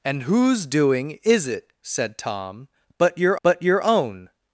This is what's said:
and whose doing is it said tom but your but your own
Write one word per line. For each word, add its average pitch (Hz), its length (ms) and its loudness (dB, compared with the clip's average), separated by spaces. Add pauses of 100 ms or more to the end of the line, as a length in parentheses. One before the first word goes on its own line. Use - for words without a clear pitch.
and 139 200 -4
whose 226 420 2
doing 139 580 0
is 214 240 2
it 110 180 -6 (160)
said 110 360 -6
tom 104 500 -10 (300)
but 175 200 2
your 180 240 0
but 175 200 2
your 180 220 2
own 117 460 0 (240)